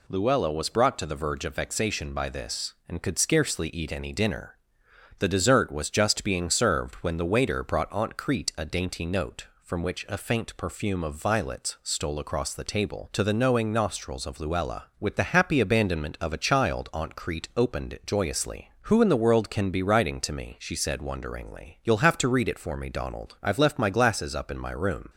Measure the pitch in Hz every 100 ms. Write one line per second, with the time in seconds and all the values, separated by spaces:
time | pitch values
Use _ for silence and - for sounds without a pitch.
0 | _ 95 110 139 82 78 78 - 131 -
1 | 78 73 76 71 80 71 76 - 110 -
2 | 71 69 69 69 - - - _ - 87
3 | - 82 - 160 143 - 80 85 78 73
4 | 71 71 107 67 - _ _ _ _ -
5 | - - 98 95 95 127 82 71 76 -
6 | 104 - 107 90 85 - 117 73 64 -
7 | 90 82 85 110 135 65 65 80 - 95
8 | 110 - - 131 73 - 76 87 90 -
9 | 85 95 64 - - _ - 87 87 -
10 | - 101 - 117 - - 87 - 107 92
11 | 78 73 104 110 69 58 - - - -
12 | 76 73 71 76 69 - - 104 101 50
13 | - - 101 107 131 120 110 110 104 -
14 | - 67 76 67 78 87 69 52 - _
15 | 104 - 101 180 - 147 95 113 101 80
16 | 76 - 82 78 - 139 110 64 - 78
17 | 78 - - 80 - - 127 73 64 65
18 | - 101 82 - 57 53 - _ - 220
19 | 226 131 113 113 107 - 98 90 92 110
20 | 85 67 - 73 58 60 - 82 - 67
21 | 71 67 65 60 55 50 76 - - 107
22 | 160 - 127 127 90 - 90 69 67 67
23 | 64 57 57 - - 104 147 - 104 101
24 | 120 - 76 69 - 67 64 64 95 64
25 | 62